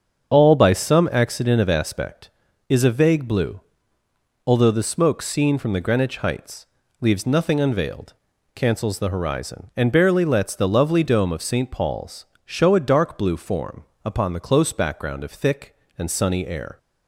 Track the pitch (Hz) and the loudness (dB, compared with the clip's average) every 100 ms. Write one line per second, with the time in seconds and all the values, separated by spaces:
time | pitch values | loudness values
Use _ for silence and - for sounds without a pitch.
0 | _ _ _ 139 151 151 101 92 - 156 | _ _ _ 6 6 6 6 4 2 2
1 | 170 123 120 - 120 117 92 80 - - | 2 0 -2 -2 0 2 2 0 -2 -8
2 | 57 - - _ _ _ _ 131 127 117 | -10 -12 -20 _ _ _ _ 2 2 2
3 | 160 160 120 104 69 98 _ _ _ _ | 2 2 -2 -2 -2 -8 _ _ _ _
4 | _ _ _ _ - 120 117 110 104 - | _ _ _ _ 0 4 4 4 -4 0
5 | 170 - - - 147 139 117 95 85 120 | 0 0 -6 -2 0 0 -2 -4 0 0
6 | 131 - 92 65 - - _ _ _ _ | -2 -4 -6 -6 -12 -20 _ _ _ _
7 | 117 98 127 147 165 147 143 104 71 50 | 0 0 0 -2 0 0 0 -2 -4 -8
8 | - _ _ _ _ - 123 110 113 101 | -18 _ _ _ _ -2 -2 0 -2 -2
9 | 98 92 82 67 65 - 92 - 120 160 | -4 -2 -4 -6 -8 -14 -12 -2 2 4
10 | 185 185 165 113 95 - 95 110 147 170 | 2 2 2 0 -2 -2 0 2 2 0
11 | 151 113 92 80 - 123 127 - 80 57 | 2 2 0 -4 -4 -4 -4 -4 -4 -4
12 | - - - _ _ - 170 196 127 139 | -12 -18 -20 _ _ 0 2 2 2 0
13 | 165 - 98 82 - 87 55 - _ _ | 0 -2 -2 -2 -4 -6 -6 -14 _ _
14 | 107 110 95 85 - 135 160 - 82 - | -8 -4 -4 -4 0 0 0 -2 -4 -4
15 | 76 69 71 - 139 143 - _ _ - | -8 -8 -12 -4 -4 -4 -12 _ _ -10
16 | 82 - 95 90 90 82 50 - _ _ | -6 -2 -2 -2 -4 -8 -10 -16 _ _